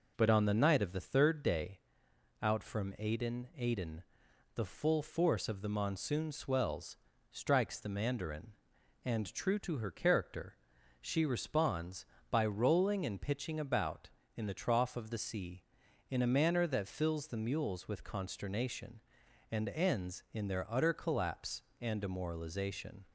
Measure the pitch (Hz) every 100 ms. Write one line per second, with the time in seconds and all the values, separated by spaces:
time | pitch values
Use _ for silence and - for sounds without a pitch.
0 | _ - 107 110 104 104 151 143 95 92
1 | - 135 151 156 127 82 76 98 _ _
2 | _ _ _ _ 107 107 - 110 98 -
3 | 107 113 120 120 123 - 120 110 82 80
4 | - _ _ _ _ - 104 - 151 156
5 | - - 175 107 - 98 104 104 101 98
6 | - 147 156 - - 131 95 76 - -
7 | _ _ _ - - 139 113 - 107 101
8 | 113 123 85 76 101 - _ _ _ _
9 | 131 113 104 - - 202 - 143 107 -
10 | 175 147 - - - - _ _ - _
11 | - 165 156 120 - 156 156 85 87 92
12 | - - _ 117 110 101 123 170 196 208
13 | 143 98 - 143 - 156 143 120 82 82
14 | - - _ - 104 95 - 117 123 123
15 | 110 110 - 107 87 90 _ _ _ _
16 | _ 131 123 131 160 175 170 127 98 -
17 | 156 156 - 113 110 151 123 92 - 104
18 | - 101 92 - 98 101 127 - - 110
19 | _ _ - - _ 110 107 151 180 113
20 | 90 - _ 110 101 92 78 120 160 160
21 | - 131 87 80 - - _ _ 117 107
22 | 98 92 90 85 82 92 98 92 82 82
23 | 92